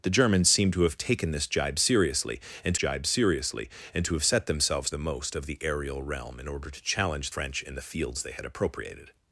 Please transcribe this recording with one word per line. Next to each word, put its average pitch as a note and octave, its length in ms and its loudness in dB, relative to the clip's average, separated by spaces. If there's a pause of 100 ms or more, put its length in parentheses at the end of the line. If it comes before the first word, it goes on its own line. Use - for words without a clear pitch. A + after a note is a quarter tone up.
The F#2+ 60 0
Germans F#2 400 6
seem F#2+ 220 4
to F2 100 2
have E2+ 160 4
taken F#2+ 340 0
this D2 160 -2
jibe C#2+ 320 0
seriously C#2 640 2 (220)
and F2 120 2
jibe C#2+ 320 0
seriously C#2+ 640 2 (220)
and F2 120 0
to - 100 0
have D2+ 100 0
set - 220 2
themselves D2 440 0
the D2 80 -6
most D2 380 -4
of C#2+ 100 -4
the - 140 -8
aerial C#2+ 420 -4
realm B1+ 380 -8
in C#2 80 -10
order C#2+ 220 -8
to - 120 -16
challenge D2+ 480 -2
French C#2+ 340 -6
in C#2 120 -12
the C2 60 -6
fields C#2 420 -4
they - 100 -8
had - 120 -10
appropriated. - 680 -6 (180)